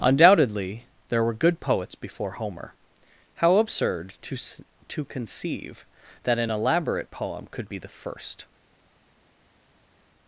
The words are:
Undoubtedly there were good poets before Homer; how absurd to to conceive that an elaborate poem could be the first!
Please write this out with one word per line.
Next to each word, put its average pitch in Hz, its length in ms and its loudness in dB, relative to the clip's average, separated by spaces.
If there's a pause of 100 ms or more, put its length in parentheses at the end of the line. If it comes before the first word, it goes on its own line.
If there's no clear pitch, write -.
Undoubtedly 131 800 6 (260)
there 117 140 2
were 113 100 0
good 160 260 0
poets 101 340 -2
before 101 380 -8
Homer; 104 420 -8 (640)
how 175 220 4
absurd 98 680 0
to - 140 -8 (500)
to 147 180 -6
conceive - 800 -6 (380)
that 117 160 2
an 117 120 -2
elaborate 113 600 0
poem 87 400 -8
could - 180 -8
be 98 100 -10
the 85 100 -12
first! - 580 -12 (1800)